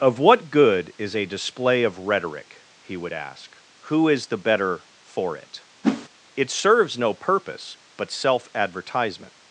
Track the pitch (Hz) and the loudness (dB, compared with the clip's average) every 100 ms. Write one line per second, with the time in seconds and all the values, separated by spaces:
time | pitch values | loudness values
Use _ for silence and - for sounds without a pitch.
0 | 135 120 160 240 156 147 131 92 82 - | 2 6 6 6 4 4 6 4 -2 -10
1 | 104 107 95 98 - - 127 127 117 92 | -6 -4 -4 -6 -10 -2 0 2 0 -2
2 | 92 101 85 73 - - _ _ - 90 | -2 -2 -2 -10 -18 -20 _ _ -12 -10
3 | 85 82 71 69 - - _ _ - 156 | -8 -10 -12 -16 -20 -20 _ _ -2 2
4 | 160 135 - 110 110 107 95 85 - _ | 2 2 -2 -4 0 2 0 -4 -10 _
5 | - - 92 76 - - _ _ - - | -10 -6 -6 -6 -14 -20 _ _ -2 -2
6 | - _ _ - 131 - 196 233 165 120 | -10 _ _ -4 -4 0 2 4 2 0
7 | 117 101 - 190 - - - - _ - | -2 -2 -2 -2 -4 -14 -16 -20 _ -10
8 | 104 - 135 123 - 113 101 90 - 127 | -8 -2 0 0 -2 -4 -4 -4 -6 -4
9 | 113 87 98 _ _ | -4 -6 -18 _ _